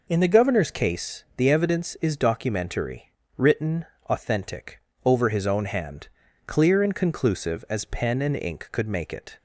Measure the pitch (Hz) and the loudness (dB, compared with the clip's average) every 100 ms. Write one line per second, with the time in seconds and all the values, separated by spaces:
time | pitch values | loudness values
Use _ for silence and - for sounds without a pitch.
0 | _ 170 185 214 254 240 160 - 101 85 | _ 2 6 6 6 2 0 0 -2 -2
1 | - - _ - 127 156 170 170 165 - | -10 -14 _ 0 2 4 2 -2 -4 -4
2 | 160 147 120 113 131 98 90 - 69 62 | -4 0 0 0 -2 -2 -2 -4 -4 -8
3 | _ _ _ - 131 151 156 165 - _ | _ _ _ 2 2 4 0 -4 -8 _
4 | - - - 107 90 - - - _ _ | -4 -4 -2 -4 -4 -12 -14 -20 _ _
5 | 127 127 117 104 98 101 98 95 76 71 | 2 2 2 0 0 -2 -2 -6 -8 -12
6 | - _ _ _ - - 160 196 202 190 | -18 _ _ _ -4 2 4 4 0 0
7 | 180 - 123 92 82 82 - 107 - - | -2 0 0 0 -4 -6 -4 -6 -4 -4
8 | 120 123 143 143 87 80 - - 110 95 | -2 0 -2 -2 -4 -8 -8 -6 -4 -4
9 | 78 - - - | -6 -10 -12 -20